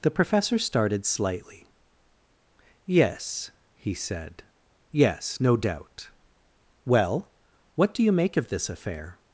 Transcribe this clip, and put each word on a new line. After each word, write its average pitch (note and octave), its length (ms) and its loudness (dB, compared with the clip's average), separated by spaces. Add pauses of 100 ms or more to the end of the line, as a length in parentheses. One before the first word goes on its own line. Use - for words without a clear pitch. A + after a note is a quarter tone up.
The D#3 100 2
Professor G3+ 460 0
started G#2 480 0
slightly." - 640 -4 (1160)
Yes," - 640 2 (240)
he - 180 -6
said. - 480 -10 (480)
"Yes, C3+ 520 2
no B2 160 4
doubt. F#2 500 -6 (800)
Well, A#2 460 0 (440)
what G3+ 180 2
do - 80 -2
you G#3+ 100 4
make F3 260 2
of C3 100 -2
this - 220 -6
affair?" E2 500 -10 (140)